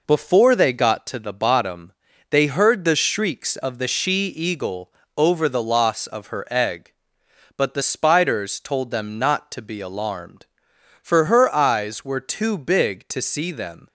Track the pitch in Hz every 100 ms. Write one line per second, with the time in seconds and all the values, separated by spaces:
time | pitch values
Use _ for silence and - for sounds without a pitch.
0 | - 151 - 185 247 226 151 123 120 98
1 | - 120 107 98 113 127 98 87 87 _
2 | _ _ _ 147 147 135 214 226 165 151
3 | - - 214 135 - - 135 123 127 -
4 | - 190 196 151 170 160 113 90 90 _
5 | _ - 160 170 156 123 113 117 113 107
6 | - 110 101 104 - 123 113 87 _ _
7 | _ _ _ _ _ - 135 143 - -
8 | 156 175 165 110 101 - - 135 127 117
9 | 104 107 135 147 _ - 107 107 92 98
10 | 107 92 87 98 - _ _ _ _ _
11 | - 165 156 233 254 147 139 110 104 107
12 | 131 135 - - 226 196 131 185 120 98
13 | _ 135 - - 170 135 90 85 92